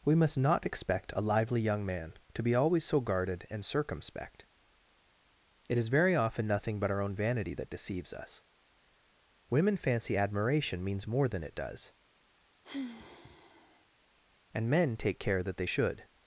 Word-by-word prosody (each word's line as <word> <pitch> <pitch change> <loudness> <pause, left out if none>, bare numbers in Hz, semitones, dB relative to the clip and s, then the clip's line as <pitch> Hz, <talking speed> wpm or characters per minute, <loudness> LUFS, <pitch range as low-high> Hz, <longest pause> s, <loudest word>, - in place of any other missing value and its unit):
We 150 +2 +5
must 160 -2 +4
not 130 +1 +4
expect - - -2
a 95 - +1
lively 110 +3 +2
young 105 -2 0
man 90 -4 -6 0.2
to - - -4
be 120 +1 +3
always 160 +6 +4
so 150 - +3
guarded 95 -5 -2
and 105 -2 -7
circumspect. 145 +8 -4 1.2
It 120 - +2
is 115 -2 +1
very 170 +7 +6
often 115 -5 +1
nothing 105 0 -1
but 100 -1 +1
our 100 0 0
own 100 0 -3
vanity 110 +1 -1
that - - -8
deceives 90 -3 -5
us. - - -11 1.1
Women 190 - +4
fancy 120 - 0
admiration 100 +1 +1
means 100 +1 -4
more 130 +5 +2
than 95 -9 -5
it 70 - -11
does." - - -8 2.6
"And 115 +1 -1
men 150 -5 +3
take - - -1
care 95 -3 0
that 95 -1 -6
they 90 - -2
should." 90 - 0
110 Hz, 155 wpm, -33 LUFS, 100-135 Hz, 2.6 s, very